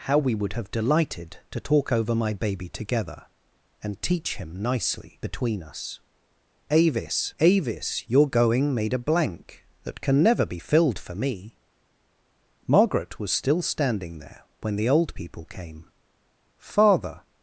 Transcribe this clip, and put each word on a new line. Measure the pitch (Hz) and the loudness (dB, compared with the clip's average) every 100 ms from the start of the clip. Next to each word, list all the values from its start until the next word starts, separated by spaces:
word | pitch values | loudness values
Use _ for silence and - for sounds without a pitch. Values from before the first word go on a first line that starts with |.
How | - 147 | 2 2
we | 135 | 2
would | 110 101 | 0 -2
have | 123 101 | -2 -4
delighted | 117 113 156 151 - 82 - _ | -2 2 2 0 -6 -12 -16 _
to | - | -10
talk | - 147 131 | 2 2 2
over | 120 113 | 0 2
my | 113 110 | 0 0
baby | 98 110 95 90 | -2 -2 -2 -8
together, | - 107 120 87 76 - _ _ _ _ _ | -10 -4 -4 -4 -10 -16 _ _ _ _ _
and | 104 101 | -8 -6
teach | - 175 - - | -2 -2 -2 -8
him | 80 90 | -8 -4
nicely | 110 127 - - - _ | -2 -2 -2 -6 -12 _
between | 101 - 120 104 | -8 -2 -2 -2
us! | 78 - - - _ _ _ _ _ _ _ | -6 -12 -12 -14 _ _ _ _ _ _ _
Avis, | 156 170 117 82 - - - | 4 4 2 -2 -6 -6 4
Avis, | 165 196 135 80 - - - | 4 4 0 -6 -6 -8 2
your | 127 151 | 4 4
going | 120 117 120 143 | 4 4 4 2
made | 123 107 | 0 0
a | 123 | -2
blank | 123 165 131 85 - - _ _ | 0 0 0 -4 -16 -20 _ _
that | - - | -10 -4
can | - 135 | 2 4
never | 190 202 95 | 4 4 0
be | 87 | -4
filled | - 156 160 101 | 0 2 2 0
for | - | -8
me!" | 95 135 98 104 _ _ _ _ _ _ _ _ _ _ _ | -4 -4 -6 -12 _ _ _ _ _ _ _ _ _ _ _
Margaret | - 151 226 101 87 - | 2 4 4 0 -4 -8
was | 104 | -6
still | - 131 165 | -2 0 -2
standing | - - 135 107 87 82 | -2 -2 -2 -2 -6 -10
there | 76 - _ _ | -14 -18 _ _
when | 107 | -4
the | 104 113 | -2 2
old | 151 165 | 2 0
people | - 87 - | -6 -8 -10
came. | 78 - 82 80 80 _ _ _ _ _ _ _ | -12 -12 -10 -14 -18 _ _ _ _ _ _ _
"Father! | - - 214 165 90 71 _ _ | -4 4 4 4 0 -12 _ _